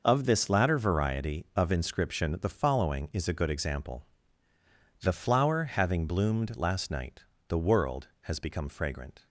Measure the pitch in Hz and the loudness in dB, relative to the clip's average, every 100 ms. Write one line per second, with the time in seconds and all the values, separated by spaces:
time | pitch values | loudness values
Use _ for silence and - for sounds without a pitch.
0 | - 135 127 110 - 101 131 151 110 80 | 4 2 4 2 4 4 4 2 2 2
1 | 71 67 76 76 - - 87 87 85 - | 2 0 -4 -6 -4 0 2 2 0 -2
2 | 85 - 80 80 92 - 147 135 85 69 | -2 0 -2 0 -4 0 0 2 0 -2
3 | 73 85 85 82 78 73 78 71 67 64 | -4 -4 -4 -2 -2 -2 -4 -6 -6 -12
4 | - _ _ _ _ _ _ _ _ _ | -14 _ _ _ _ _ _ _ _ _
5 | 92 87 - 123 143 160 151 - 92 90 | -2 0 2 4 4 0 -2 0 0 0
6 | 80 87 107 110 110 117 85 92 - 69 | 0 0 2 0 -2 -2 -2 -2 -4 -6
7 | 64 - - _ _ 82 82 110 67 65 | -8 -14 -20 _ _ 0 4 2 2 -6
8 | - _ - 80 78 85 69 - 76 64 | -12 _ -8 -6 -6 -6 -8 -6 -6 -6
9 | 64 - _ | -14 -18 _